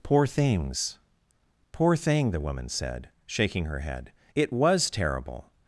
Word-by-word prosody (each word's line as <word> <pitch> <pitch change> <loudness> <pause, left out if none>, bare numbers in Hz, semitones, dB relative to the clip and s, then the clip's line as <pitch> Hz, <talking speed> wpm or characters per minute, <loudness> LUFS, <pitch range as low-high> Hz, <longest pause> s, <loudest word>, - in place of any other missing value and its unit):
"Poor 145 -1 +5
things! 110 - 0 0.7
Poor 170 +1 +4
thing!" 150 -6 +2
the 85 - -3
woman 70 -5 -6
said, 60 0 -5 0.2
shaking 90 -4 0
her 75 -3 -6
head. 65 -3 -9 0.2
"It 150 -2 +1
was 160 +7 +4
terrible! 65 - -4
95 Hz, 140 wpm, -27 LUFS, -, 0.7 s, Poor